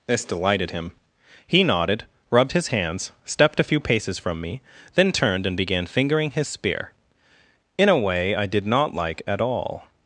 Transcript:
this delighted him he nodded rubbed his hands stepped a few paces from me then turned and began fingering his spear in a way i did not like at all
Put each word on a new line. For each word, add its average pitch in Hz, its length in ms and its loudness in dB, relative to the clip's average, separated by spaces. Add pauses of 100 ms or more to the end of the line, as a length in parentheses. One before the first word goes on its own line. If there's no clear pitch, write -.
this 120 180 0
delighted 90 460 0
him 85 240 -8 (540)
he 185 160 4
nodded 98 420 0 (260)
rubbed 127 220 4
his 175 180 -2
hands 90 420 -2 (140)
stepped - 340 2
a 165 40 2
few 151 160 0
paces 110 400 -2
from 82 220 -4
me 87 200 -8 (340)
then 190 160 4
turned 95 360 0
and 92 100 0
began 90 300 0
fingering 147 440 0
his 147 160 -4
spear - 460 -6 (840)
in 202 120 6
a 180 80 4
way 95 380 0
i 104 120 -2
did 98 180 0
not 123 300 0
like 82 320 -4
at 101 140 -2
all 117 460 -4 (180)